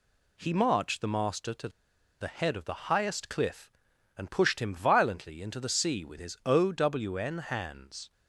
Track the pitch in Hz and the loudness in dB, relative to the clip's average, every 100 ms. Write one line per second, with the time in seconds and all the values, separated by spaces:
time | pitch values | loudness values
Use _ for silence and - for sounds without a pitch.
0 | _ _ _ _ 160 175 254 113 - - | _ _ _ _ -2 2 4 4 2 -2
1 | 110 107 107 - - 117 113 _ _ _ | 0 2 0 -2 -8 -8 -10 _ _ _
2 | _ _ 95 - 170 107 - 82 - 180 | _ _ -10 -2 -2 -2 -6 -8 0 2
3 | 208 - - - 104 - - _ _ _ | 2 -4 -6 0 0 -2 -20 _ _ _
4 | _ - 98 - 190 - 110 87 117 220 | _ -12 -6 2 2 2 -4 0 4 6
5 | 151 87 87 80 101 127 123 - 170 113 | 4 0 -10 -10 -8 -6 -2 0 0 -2
6 | 73 76 87 - 131 147 185 165 151 143 | -6 -10 -12 -6 4 4 4 2 0 2
7 | 104 92 120 165 - 120 85 69 67 - | -2 -2 -2 -4 -6 -6 -6 -10 -16 -14
8 | - _ | -16 _